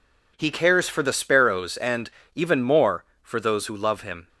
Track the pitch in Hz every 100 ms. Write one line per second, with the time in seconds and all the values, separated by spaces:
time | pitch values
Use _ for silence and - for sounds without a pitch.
0 | _ _ _ _ 156 - 170 180 165 -
1 | 139 - - 135 120 92 90 - 123 120
2 | 110 _ _ - 165 143 123 156 113 87
3 | _ _ _ 117 110 107 98 104 107 104
4 | 104 87 85 _